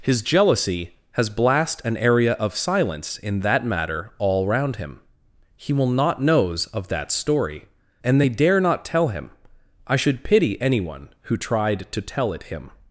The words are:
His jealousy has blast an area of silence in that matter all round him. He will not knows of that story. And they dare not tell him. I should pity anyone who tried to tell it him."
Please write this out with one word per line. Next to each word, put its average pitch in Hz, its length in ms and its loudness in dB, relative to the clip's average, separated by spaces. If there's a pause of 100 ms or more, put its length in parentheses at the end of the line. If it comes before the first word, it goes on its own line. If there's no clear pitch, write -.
His 123 200 0
jealousy 110 760 2 (140)
has 113 180 0
blast 127 560 0
an 117 120 0
area 120 360 4
of 104 220 -2
silence 135 640 -2
in 101 240 -4
that 107 240 0
matter 82 520 -4
all 95 300 0
round 127 300 0
him. 73 240 -12 (540)
He - 180 -4
will 135 160 2
not 135 320 0
knows 117 460 2
of 98 200 -6
that 78 240 -4
story. 98 560 -2 (360)
And 135 180 4
they 139 100 4
dare 160 320 2
not 175 240 0
tell 165 240 0
him. 73 220 -8 (560)
I 135 100 0
should 135 260 0
pity 180 380 2
anyone 90 640 -2
who 117 140 -2
tried 107 560 -2
to 107 80 -4
tell 110 320 -4
it 80 120 -10
him." 67 260 -12 (200)